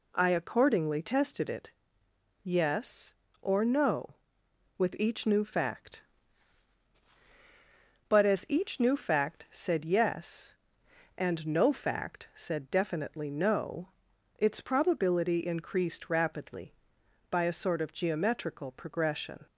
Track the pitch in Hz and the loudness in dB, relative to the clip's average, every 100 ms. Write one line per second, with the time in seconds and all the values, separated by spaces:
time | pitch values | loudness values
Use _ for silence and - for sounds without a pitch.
0 | _ - 180 175 - 233 277 202 156 151 | _ 2 2 2 0 4 4 4 2 -2
1 | - 269 285 - 143 110 - _ _ _ | 0 0 0 -2 -4 -4 -10 _ _ _
2 | _ _ _ _ 185 175 151 160 - - | _ _ _ _ -2 2 2 0 -6 -16
3 | - _ _ _ - 196 233 269 277 139 | -18 _ _ _ 0 2 2 2 2 0
4 | - - _ _ _ _ _ - 180 - | -6 -18 _ _ _ _ _ -2 -2 0
5 | 214 226 220 208 214 175 131 - - - | -2 0 2 2 2 -2 -2 -4 -14 -20
6 | _ _ _ _ _ _ _ _ _ _ | _ _ _ _ _ _ _ _ _ _
7 | _ _ _ - - - _ _ _ _ | _ _ _ -20 -20 -20 _ _ _ _
8 | _ 214 202 196 - 294 392 - 247 277 | _ 6 6 2 0 -2 -2 0 2 2
9 | - 151 147 _ - - - 165 156 196 | 0 0 0 _ -20 -10 -2 -2 2 2
10 | 220 - - - - _ _ _ _ - | 2 -2 -10 -14 -16 _ _ _ _ -20
11 | - - 185 165 156 156 247 - - 117 | -20 -4 -2 -2 0 4 4 2 -4 -4
12 | - - - - - 151 135 185 202 160 | -8 -12 -20 -18 -6 -6 0 0 0 -4
13 | 143 156 147 143 190 185 - - 185 _ | -6 -6 -6 0 0 0 -2 -8 -12 _
14 | _ _ _ _ 214 - - 269 311 302 | _ _ _ _ 0 0 -2 0 2 2
15 | 185 175 170 170 175 170 - 185 175 - | 2 2 2 0 0 -4 -2 -2 -2 -4
16 | - 165 160 156 - 98 90 _ _ _ | -2 0 0 -4 -10 -12 -14 _ _ _
17 | _ _ _ 175 170 170 190 170 156 - | _ _ _ 0 0 -2 -2 -2 -4 -2
18 | 170 156 202 233 165 - 135 - 160 - | -2 0 0 -2 -6 -8 -12 -10 -8 -2
19 | 156 151 - - - | -2 -2 -10 -14 -18